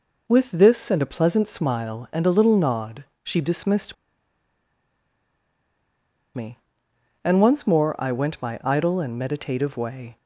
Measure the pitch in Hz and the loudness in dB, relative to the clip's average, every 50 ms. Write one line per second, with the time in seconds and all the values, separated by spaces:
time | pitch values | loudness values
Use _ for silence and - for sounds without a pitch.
0 | _ _ _ _ _ _ 233 254 254 - - 160 190 220 240 - - - 208 156 | _ _ _ _ _ _ 2 2 2 0 4 6 6 6 6 4 -2 -2 0 0
1 | 139 - - - 165 170 165 220 214 - - - 160 139 123 117 117 113 110 113 | 0 -4 0 0 0 2 4 2 0 0 -4 -4 -2 -2 -2 -2 -4 -6 -8 -10
2 | 127 - - 165 165 185 175 202 220 226 220 202 165 135 120 113 110 113 113 - | -12 -8 -6 0 0 2 4 4 4 4 4 4 2 2 0 -2 -4 -8 -12 -18
3 | - _ _ _ _ - - 175 135 160 175 - - 196 202 208 - - - _ | -20 _ _ _ _ -4 -4 -2 -2 -2 -4 -2 0 -2 -2 -2 -2 -8 -20 _
4 | _ _ _ _ _ _ _ _ _ _ _ _ _ _ _ _ _ _ _ _ | _ _ _ _ _ _ _ _ _ _ _ _ _ _ _ _ _ _ _ _
5 | _ _ _ _ _ _ _ _ _ _ _ _ _ _ _ _ _ _ _ _ | _ _ _ _ _ _ _ _ _ _ _ _ _ _ _ _ _ _ _ _
6 | _ _ _ _ _ _ _ 131 110 110 120 _ _ _ _ _ _ _ _ _ | _ _ _ _ _ _ _ -12 -12 -12 -14 _ _ _ _ _ _ _ _ _
7 | _ _ _ _ _ 180 180 185 208 233 294 285 - 208 170 156 151 156 - - | _ _ _ _ _ 0 4 4 4 4 4 2 0 0 2 2 2 0 -2 -4
8 | 131 131 123 120 143 151 151 - - 117 117 - - 131 139 147 160 175 180 185 | -4 -4 -2 -2 -2 -4 -4 -6 -8 -8 -8 -4 -2 -2 0 0 0 0 -2 -2
9 | 160 123 117 120 127 131 147 143 - - 127 127 143 143 - 120 117 113 127 131 | -4 -6 -6 -6 -6 -6 -6 -6 -6 -6 -4 -4 -4 -4 -4 -6 -8 -8 -8 -12
10 | 123 117 113 _ _ | -16 -16 -18 _ _